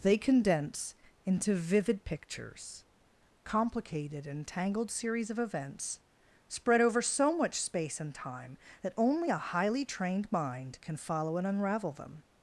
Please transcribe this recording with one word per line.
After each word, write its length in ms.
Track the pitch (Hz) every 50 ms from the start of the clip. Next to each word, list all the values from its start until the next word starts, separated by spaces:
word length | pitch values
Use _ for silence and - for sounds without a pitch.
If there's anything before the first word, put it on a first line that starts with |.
They 160 | - 196 202
condense 760 | 214 - - 262 254 208 208 170 151 143 147 - - - - - _ - - _ _ _
into 260 | 190 190 180 - 208 202
vivid 520 | 175 165 165 190 208 185 - 233 196 _
pictures 800 | - 165 - - _ - - 113 110 - - - - - - _ _ _ _ _ _ _ _ _ _ _ _ _
complicated 840 | - - 214 226 240 - 240 - - 160 151 147 147 151 143 143
and 200 | 147 143 151 147
tangled 440 | - - 180 180 196 202 220 233 208
series 400 | - - - 226 226 233 226 214
of 80 | 220 226
events 600 | 240 214 - 151 135 139 - - - - - - _ _ _ _ _ _ _ _ _
spread 340 | _ - - _ 240 233 233
over 200 | 233 240 214 240
so 360 | 240 - - - 277 294 339
much 180 | 339 269 185 -
space 460 | - - - - 180 160 143 - -
and 140 | 160 151 139
time 440 | - - 135 127 127 127 123 131 - - - - -
that 120 | - 185 -
only 340 | - 226 247 285 330 339 320
a 80 | 202
highly 480 | 156 - - - 175 190 208 226 269 277
trained 440 | - - - 190 180 185 196 208 -
mind 480 | - 175 151 131 127 127 131 131 127 -
can 160 | - - 156
follow 400 | 147 - - 165 156 156 160 160
and 100 | 180 180
unravel 460 | 196 196 202 202 196 202 220 208 160
them. 320 | 143 - - 135 147 156 _ _ _ _